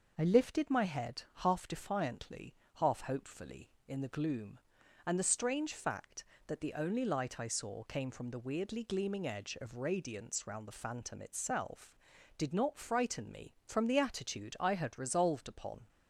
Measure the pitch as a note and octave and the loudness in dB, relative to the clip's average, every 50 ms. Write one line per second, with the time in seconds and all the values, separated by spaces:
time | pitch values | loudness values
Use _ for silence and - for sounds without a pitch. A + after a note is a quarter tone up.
0 | _ _ _ - D#3 F3 G3 B3 B3+ - - D#4 D4+ - C4+ B3 G#3+ F3+ C#3+ C#3 | _ _ _ 2 4 10 10 10 10 10 0 0 2 4 4 4 4 2 0 -2
1 | A#2+ A#2+ B2 - - - _ - - F#3 F#3 F3+ - - - - - - G3+ G3+ | -2 -2 -6 -10 -12 -12 _ 2 4 4 4 4 0 -8 -8 -8 -4 -2 0 0
2 | E3+ B2 A#2+ - - - - - - - _ _ _ _ _ - E3 D3 C3 - | 0 0 -2 -6 -12 -12 -12 -12 -12 -14 _ _ _ _ _ 4 4 4 4 2
3 | - - C3+ C#3 - - - - E2+ C2+ B1+ C#2 - _ _ _ _ - C#3 C3+ | -2 -2 -2 -2 -4 -10 -14 -12 -12 -12 -12 -14 -16 _ _ _ _ -6 -4 -4
4 | C#3 B2+ - D3 D3+ D#3+ C#3 A2+ G#2+ G2+ B2 - _ _ _ _ - - - - | -4 -4 -2 0 0 0 0 -2 -4 -8 -12 -18 _ _ _ _ -20 -20 -20 -8
5 | - E3+ F3 F3+ F#3 - - - A#3+ B3 C4+ D4 D4+ D4+ - - - D3+ A2 F#2+ | -2 0 0 2 4 2 2 2 2 0 0 0 -2 -4 -6 -2 -2 -2 -2 -2
6 | - _ - - - - - - _ - D#3 - - D3+ - D3+ D3+ E3+ G#3+ B3 | -8 _ -16 -16 -16 -16 -20 -20 _ -8 -6 -4 -4 -4 -2 -2 -2 0 0 0
7 | C4 G#3+ D3+ C3+ B2+ B2+ - - A#2 A2+ - - - G#2 G#2 G#2+ G#2 - - C#3+ | 2 2 2 0 0 -2 -4 -6 -4 -4 -4 -4 -4 -4 -8 -8 -10 -4 -4 -2
8 | C3+ B2+ - - B2 A#2+ A#2+ B2 A#2 B2+ C#3 E3 G3 G#3 G#3+ A#3 A3+ - G3 F#3+ | -2 -2 -4 -6 -6 -6 -6 -6 -4 -4 -2 -2 -2 -2 -4 -6 -4 -2 0 0
9 | G3 G3 G3+ G3 F#3+ C3+ G#2 G2+ G2+ - - - - A2+ B2 A#2+ B2+ D#3+ F#3+ G3 | 0 0 -2 -2 -2 -2 -4 -4 -6 -8 -8 -6 -8 -8 -6 -4 0 0 0 0
10 | - B2+ A2 G2 A2 - - - - G#2+ G2+ A2 G#2+ G#2 - - - A2+ A#2+ B2 | -2 -4 -6 -6 -6 -6 -6 -6 -4 -4 -8 -8 -8 -10 -10 -6 -6 -4 -4 -4
11 | A2+ - A2 G2+ G2+ - - - - - C4 F#3 G#2 - - - - - - _ | -6 -8 -10 -10 -10 -8 -8 -6 -2 -2 -2 -2 -2 -4 -8 -14 -16 -20 -20 _
12 | _ - - - - - - - D#3 C3+ D#3+ F#3+ B3 - - - - - A#3 A#3+ | _ -20 -20 -20 -20 -20 -4 -2 -2 2 4 2 2 2 0 -4 -4 0 2 2
13 | B3 A#3 - - G#2 G2+ G2+ - - - _ _ _ - - A3 A3+ A3+ B3+ C#4 | 2 2 -2 -6 -8 -10 -10 -12 -14 -14 _ _ _ -2 0 2 4 6 4 4
14 | C#4 B3 - - - - - - G#2 G#2+ - - - F#3 G3+ F3+ D#3+ A#2+ - - | 4 2 -2 -6 -6 -6 -6 -6 -6 -8 -4 0 2 2 2 2 0 -2 -2 -4
15 | C3 C3 - E3+ F3+ F3 D3+ B2 - - - - - G#2 G#2+ G#2+ - - _ _ | -4 2 4 6 6 6 4 2 -4 -10 -10 -8 -8 -8 -8 -8 -14 -20 _ _
16 | _ | _